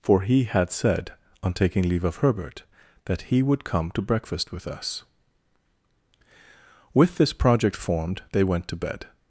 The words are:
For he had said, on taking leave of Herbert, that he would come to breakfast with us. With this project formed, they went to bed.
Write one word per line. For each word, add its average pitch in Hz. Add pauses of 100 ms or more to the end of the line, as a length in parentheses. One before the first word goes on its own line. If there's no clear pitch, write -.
For 95
he 123
had 95
said, - (300)
on 92
taking 92
leave 87
of 87
Herbert, 98 (420)
that 92
he 127
would 139
come 85
to -
breakfast 98
with 87
us. - (1900)
With 156
this 151
project 117
formed, 82
they 98
went 90
to -
bed. - (240)